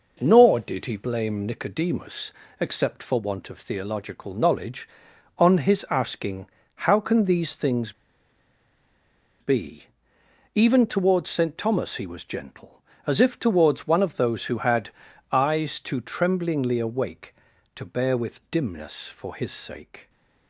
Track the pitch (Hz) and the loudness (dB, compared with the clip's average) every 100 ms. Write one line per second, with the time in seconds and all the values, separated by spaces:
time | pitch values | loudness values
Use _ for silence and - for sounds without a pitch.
0 | _ _ 127 233 240 123 - 95 - 104 | _ _ 6 8 8 6 -2 -8 -6 -6
1 | 127 117 110 104 101 120 104 95 175 123 | -4 -2 -2 -2 -4 -6 -6 -4 -2 -2
2 | - - - - - _ 87 - 131 - | -6 -12 -12 -14 -20 _ -6 -2 -2 -2
3 | - 123 101 98 - 90 - 101 101 107 | -4 -2 -2 -6 -8 -16 -4 -2 -2 -6
4 | 101 90 101 95 165 131 98 127 - - | -6 -12 -10 0 2 2 -4 -10 -16 -20
5 | - - _ - 175 185 135 202 - 147 | -20 -20 _ 2 4 6 4 0 0 -2
6 | - - 104 95 95 _ _ - - 208 | -2 -6 -6 -8 -12 _ _ -4 2 2
7 | 208 226 190 175 160 - 143 123 110 - | 4 2 2 0 -2 -2 -2 0 -4 -10
8 | _ _ _ _ _ _ _ _ _ _ | _ _ _ _ _ _ _ _ _ _
9 | _ _ _ _ - 131 73 - - _ | _ _ _ _ 0 0 0 -14 -20 _
10 | _ _ _ _ _ 208 226 254 233 196 | _ _ _ _ _ 2 4 4 4 2
11 | 185 185 - - 165 - 214 196 90 - | 2 2 0 -2 -2 -2 -2 -2 -4 -8
12 | 92 85 - 87 69 - - _ _ _ | -10 -10 -10 -10 -10 -18 -20 _ _ _
13 | - 143 254 - 233 180 160 135 - 170 | -4 2 2 2 0 4 4 2 0 2
14 | 190 - 120 110 - 117 127 117 98 _ | 2 0 0 0 -4 -2 0 0 -2 _
15 | - - _ 131 143 156 156 - - 131 | -20 -20 _ 0 2 0 -4 -8 -6 -6
16 | - - 180 185 170 151 123 120 113 123 | -6 -2 0 0 -2 -2 0 0 -2 -4
17 | 107 80 - _ _ _ _ - 104 123 | -6 -8 -20 _ _ _ _ -16 -8 -2
18 | 131 127 113 - _ 165 123 82 76 - | 0 0 -2 -8 _ -4 -4 -8 -14 -14
19 | - - 92 - 120 - - 76 - - | -16 -12 -12 -8 -8 -8 -14 -14 -16 -20
20 | - _ _ _ | -20 _ _ _